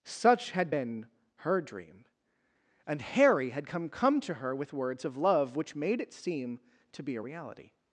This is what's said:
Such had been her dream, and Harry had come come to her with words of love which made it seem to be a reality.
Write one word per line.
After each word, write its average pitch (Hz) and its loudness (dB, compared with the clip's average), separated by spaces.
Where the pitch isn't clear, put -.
Such - 4
had 180 -2
been 117 -4
her 180 0
dream, 95 -14
and 147 -4
Harry 190 4
had 143 -6
come 170 -6
come 269 2
to 170 -6
her 131 -4
with 139 -6
words 131 -4
of 131 -4
love 143 2
which - -4
made 185 -2
it - -8
seem 127 -6
to - -14
be 131 -4
a 110 -4
reality. 131 -12